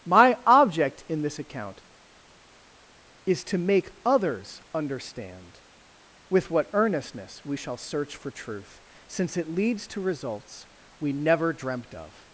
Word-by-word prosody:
My 230 +7 +8
object 215 - +6
in 160 -2 -3
this 150 0 -4
account 105 -9 -11 1.4
is 185 -2 +1
to 195 - -2
make 185 +1 +2
others 265 +2 +1
understand 110 - -8 0.7
with 185 -1 +2
what 160 -2 +1
earnestness 200 - -2
we 140 -1 -5
shall 125 -2 -8
search 145 +2 -6
for 140 - -10
truth, 105 -6 -13 0.3
since 185 -1 -4
it 170 -2 -3
leads 205 +5 -1
to 205 - -8
results 165 - -6 0.3
we 145 -2 -2
never 165 +3 +2
dreamt 130 -4 -8
of. - - -17
160 Hz, 130 wpm, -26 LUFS, 140-190 Hz, 1.4 s, My